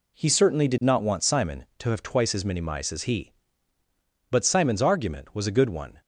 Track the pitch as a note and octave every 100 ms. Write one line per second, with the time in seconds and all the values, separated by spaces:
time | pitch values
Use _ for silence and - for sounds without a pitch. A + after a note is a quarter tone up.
0 | _ _ D#3 - G3 D3+ D3 B2 B2+ B2+
1 | G#2+ F#2 - C#3+ F2+ C2+ - _ B2 A2
2 | - B2+ A#2 G2+ G2 F2 E2 D2 - D#2
3 | - A2 C#2+ _ _ _ _ _ _ _
4 | _ _ _ B2 - F#3 D3 G2 C#3 F#3+
5 | G#2 C#2+ - G#2 G#2 G#2 C3 D#2+ C2 -